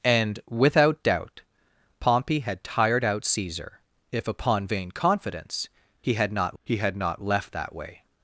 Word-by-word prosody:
And, 115 -3 +4
without 150 +5 +5
doubt, - - 0 0.6
Pompey 125 +6 +3
had 100 -8 -6
tired 115 +2 +2
out 105 -1 0
Caesar, 90 -5 -2 0.3
if - - -4
upon 100 -2 0
vain 95 -4 -4
confidence, 190 - -1 0.3
he 125 - 0
had 105 -2 +1
not 90 -4 -2
he 115 - -1
had 100 -2 -1
not 85 -1 -3
left 100 -2 -1
that - - -6
way. - - -12
105 Hz, 155 wpm, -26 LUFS, 100-125 Hz, 0.6 s, without